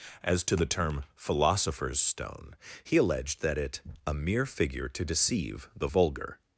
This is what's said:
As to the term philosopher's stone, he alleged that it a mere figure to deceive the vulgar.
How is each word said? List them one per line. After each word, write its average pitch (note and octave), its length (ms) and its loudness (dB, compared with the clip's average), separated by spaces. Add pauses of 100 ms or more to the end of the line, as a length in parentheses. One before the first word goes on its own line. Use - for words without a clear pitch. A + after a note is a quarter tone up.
(240)
As F2+ 220 2
to - 100 2
the E2+ 100 2
term D2+ 380 0 (120)
philosopher's D2+ 840 2
stone, - 560 -6 (280)
he - 140 2
alleged D2 440 2
that D2 160 0
it C#2+ 240 -4 (240)
a D2+ 80 0
mere F#2 320 0
figure C2 440 -2
to - 160 -6
deceive E2 720 0
the D2 120 -2
vulgar. D2+ 540 2 (200)